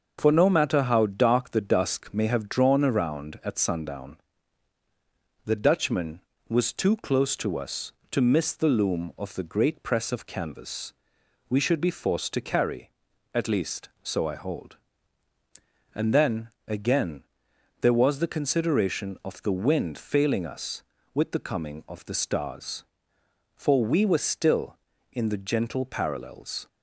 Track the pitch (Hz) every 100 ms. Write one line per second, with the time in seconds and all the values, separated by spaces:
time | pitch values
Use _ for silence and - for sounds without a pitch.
0 | _ - 147 156 190 175 151 147 127 117
1 | 107 101 117 127 - 110 101 98 90 -
2 | - 104 110 120 104 - 131 139 143 107
3 | 82 76 76 - 104 - - 82 76 69
4 | 67 - _ _ _ _ _ _ _ _
5 | _ _ _ _ 110 107 135 170 - 101
6 | 82 82 _ _ _ 117 123 - 190 220
7 | - 135 135 - 104 78 69 - - _
8 | _ - 123 147 160 - 156 117 98 87
9 | 85 - 101 - 82 104 135 156 - 113
10 | - 120 - 104 80 60 62 - - _
11 | _ _ _ _ _ 135 - 160 143 -
12 | 101 87 - 123 - 170 95 65 - _
13 | _ _ _ 120 110 104 78 - - _
14 | - 101 80 76 95 80 - - _ _
15 | _ _ _ _ _ - _ _ _ 110
16 | 110 131 147 110 113 _ - 107 107 135
17 | 92 69 _ _ _ _ _ _ 123 120
18 | 131 139 165 156 143 165 165 135 95 -
19 | 98 95 95 - 104 92 110 156 87 71
20 | - 143 147 113 82 55 - - _ _
21 | _ 143 160 156 - 92 78 76 - 85
22 | - 95 - 87 71 64 - - _ _
23 | _ _ _ _ _ _ - 135 110 170
24 | 214 175 - - 160 104 69 - _ _
25 | _ 123 110 101 98 113 117 131 131 -
26 | 82 67 62 58 - - - _